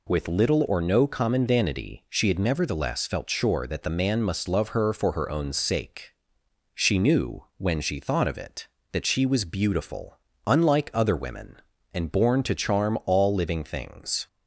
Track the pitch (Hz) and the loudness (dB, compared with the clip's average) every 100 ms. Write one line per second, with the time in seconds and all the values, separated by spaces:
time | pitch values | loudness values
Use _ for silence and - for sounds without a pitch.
0 | - 85 - 90 120 151 - 90 85 104 | 0 0 2 2 4 4 2 2 4 4
1 | 143 - 117 127 120 120 90 67 53 104 | 4 2 0 2 4 4 2 -2 -8 -14
2 | _ - 104 87 104 143 160 82 65 58 | _ -2 0 2 0 0 -2 -2 -2 -4
3 | - 85 - - 117 80 64 73 - 82 | -4 -4 -4 0 0 0 -2 -4 -4 0
4 | 95 113 104 82 - 92 107 117 107 110 | 0 0 -2 -2 -2 0 0 0 -2 0
5 | 95 85 76 76 71 71 - 73 58 - | 0 0 -4 -4 -4 -4 -2 -2 -4 -16
6 | - _ _ _ _ _ _ - - 98 | -20 _ _ _ _ _ _ -2 0 2
7 | 110 156 62 52 - _ 95 80 - 71 | 4 2 0 -8 -16 _ -2 0 -2 -6
8 | - 156 95 - 92 - - _ _ 90 | -2 0 0 -2 -12 -14 -18 _ _ -4
9 | - - 131 131 85 95 104 85 - 50 | -2 0 2 0 -2 0 0 0 -4 -10
10 | 50 _ _ _ - 143 165 147 - 117 | -12 _ _ _ 0 2 4 2 0 0
11 | 110 78 64 52 52 - _ _ _ 90 | 0 0 -4 -10 -14 -20 _ _ _ -6
12 | 82 95 117 131 131 82 - 101 104 107 | -2 2 4 2 0 -2 0 0 0 -2
13 | - 95 101 101 85 82 76 69 - - | 2 2 4 2 0 -2 -4 -8 -8 -14
14 | - - - _ | -8 -8 -8 _